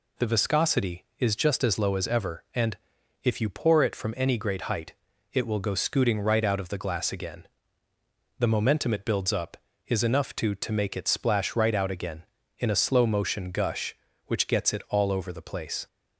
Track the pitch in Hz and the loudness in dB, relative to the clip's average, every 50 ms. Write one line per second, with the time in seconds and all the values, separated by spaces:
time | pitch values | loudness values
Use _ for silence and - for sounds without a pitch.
0 | _ _ _ _ 123 107 113 107 - - 156 151 165 160 - 127 101 92 85 - | _ _ _ _ 0 0 2 0 0 2 2 2 2 2 0 0 0 -2 -6 -8
1 | _ _ _ _ 127 113 107 - - 151 139 - - 117 - - 104 101 98 95 | _ _ _ _ -2 -2 0 2 0 0 2 2 0 0 2 2 2 2 2 0
2 | 92 - 120 117 101 90 82 - _ _ _ 127 117 113 - _ _ _ _ _ | 0 0 0 0 0 -2 -6 -8 _ _ _ -2 -2 -2 -2 _ _ _ _ _
3 | _ _ _ _ _ 127 - - 113 101 - - - 160 160 156 139 110 - - | _ _ _ _ _ -2 0 0 -4 -4 -4 0 2 4 6 6 4 2 0 -4
4 | - 110 110 - 131 131 127 113 101 104 98 92 - - 107 87 82 - - _ | -6 -6 -2 0 0 0 0 0 0 -2 -4 -2 -2 -4 -4 -4 -4 -10 -18 _
5 | _ _ _ _ _ _ - 131 120 113 107 104 98 107 98 92 - - - 139 | _ _ _ _ _ _ -2 0 0 2 -2 0 0 0 -2 -2 -2 0 2 2
6 | 127 120 110 107 101 107 110 110 104 101 98 95 92 85 104 98 - 95 87 82 | 4 4 2 2 2 2 4 4 4 2 2 0 -2 -4 -6 -4 -4 -4 -4 -2
7 | - - 98 90 90 82 80 85 - - _ _ _ _ _ _ _ _ _ _ | -4 -4 -4 -6 -8 -8 -10 -12 -18 -20 _ _ _ _ _ _ _ _ _ _
8 | _ _ _ _ _ _ _ _ 123 110 110 107 104 123 151 151 - 123 107 98 | _ _ _ _ _ _ _ _ 0 2 2 2 4 2 2 2 2 -2 -2 -2
9 | - - 107 98 95 - 107 90 85 - - _ _ _ _ _ _ - 120 104 | 0 0 0 0 0 -2 -2 -2 -4 -6 -12 _ _ _ _ _ _ -2 0 0
10 | 113 113 120 143 135 - - - - 104 101 - - - 107 107 104 101 - 95 | 2 2 2 0 0 -2 -4 -2 -2 -2 -2 -2 -4 -2 0 0 0 -2 -4 -4
11 | - - - - - 117 107 101 95 - - 117 110 113 107 101 95 92 95 90 | -4 -4 -4 0 0 0 2 2 0 0 0 0 2 2 2 0 0 -2 -4 -4
12 | 90 85 78 80 - _ _ _ _ _ _ _ 123 110 104 - - - 131 127 | -6 -8 -8 -10 -14 _ _ _ _ _ _ _ -2 0 0 0 0 2 4 4
13 | 123 113 107 104 101 - - 104 92 92 90 107 98 85 - - - - - _ | 4 4 2 0 0 -2 -4 -4 -6 -4 -2 0 0 0 -2 -4 -8 -8 -10 _
14 | _ _ _ _ _ _ 117 - - - 117 104 - - - 110 - _ - 104 | _ _ _ _ _ _ -2 -2 0 0 0 2 2 0 -2 -2 -4 _ 2 2
15 | 101 98 98 95 90 92 85 85 - - - 90 80 76 - - - _ _ _ | 2 2 2 -2 -2 -4 -8 -10 -10 -8 -8 -8 -6 -6 -8 -10 -10 _ _ _
16 | _ _ _ | _ _ _